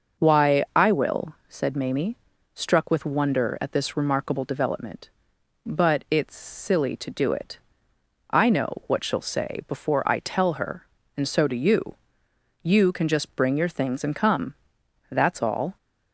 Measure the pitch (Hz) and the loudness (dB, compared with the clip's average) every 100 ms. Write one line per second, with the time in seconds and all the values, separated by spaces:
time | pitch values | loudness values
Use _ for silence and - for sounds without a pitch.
0 | _ _ 160 151 147 143 - - 202 170 | _ _ 4 6 4 2 2 2 4 4
1 | 120 - 160 - _ - 139 139 131 131 | 0 -2 -6 -12 _ -4 -4 -2 -2 -2
2 | 185 240 _ _ _ - - 170 - 160 | -4 -8 _ _ _ -14 0 0 2 -2
3 | 160 143 143 135 117 - 147 143 - - | 0 0 0 0 0 -2 -4 -4 -2 -2
4 | 143 135 - 135 131 135 127 - 117 - | 0 0 -2 -6 -4 -2 -2 -2 -8 -14
5 | - _ _ _ _ _ - 156 170 151 | -18 _ _ _ _ _ -8 0 2 2
6 | - 156 - - - - - 180 131 117 | 0 -2 -2 -12 -18 -18 -2 0 0 -4
7 | - - 131 71 - - _ _ _ _ | -10 -2 -2 -2 -6 -18 _ _ _ _
8 | _ _ _ 151 233 165 - - - 131 | _ _ _ 2 4 2 0 -6 -2 -2
9 | - - - - - - - 139 - 143 | -2 -6 -4 -6 -4 -8 -8 -8 -2 0
10 | - 113 - - 185 143 85 - _ _ | 0 -2 -2 0 0 0 -6 -8 _ _
11 | _ - 139 - 147 123 160 220 - - | _ -6 -2 0 0 0 2 0 -2 -14
12 | _ _ _ _ _ _ 165 208 185 180 | _ _ _ _ _ _ 2 4 4 2
13 | 160 151 - - 131 143 170 - 131 131 | 0 0 -2 0 0 2 -2 -2 -2 -2
14 | 147 151 214 175 - - _ _ _ _ | -4 0 2 2 -4 -12 _ _ _ _
15 | _ 127 147 - 113 110 147 - _ _ | _ 0 0 0 -4 -2 -6 -8 _ _
16 | _ | _